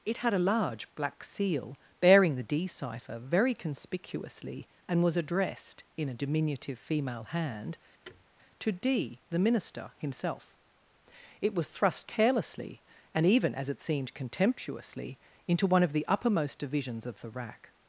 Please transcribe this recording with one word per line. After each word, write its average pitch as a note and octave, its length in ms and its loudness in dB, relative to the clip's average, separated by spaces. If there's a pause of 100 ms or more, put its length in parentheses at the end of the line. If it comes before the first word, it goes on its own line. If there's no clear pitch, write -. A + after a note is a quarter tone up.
It A3+ 160 -4
had A#3+ 140 2
a F#3+ 60 2
large F3+ 560 0
black - 280 -6
seal, C#3+ 540 -2 (220)
bearing F3+ 360 8
the B2+ 80 -4
D D3+ 220 0
cipher A#2+ 540 -6
very F3 340 2
conspicuously, - 1120 -8 (220)
and E3+ 140 4
was E3+ 120 2
addressed, E3 680 -4 (120)
in D3+ 140 -4
a B2+ 60 -6
diminutive C#3+ 640 -2
female C3 460 -2
hand, D3+ 520 -4 (800)
to A3+ 120 -2
D" F#3 600 -2
the E3+ 80 0
Minister, F#3 580 0
himself. - 580 -6 (840)
It G3+ 140 0
was E3+ 140 0
thrust - 380 0
carelessly, G#3+ 760 0 (320)
and D#3+ 100 4
even, F#3+ 300 4
as C#3 160 -4
it - 100 -6
seemed, C#3 320 -2
contemptuously, C3 1040 -2 (280)
into F3 180 2
one F3+ 180 6
of D3+ 100 2
the D3 140 0
uppermost F#3+ 520 0
divisions C3 480 -4
of A2+ 160 -8
the A2+ 80 -10
rack. A#2 420 -12 (160)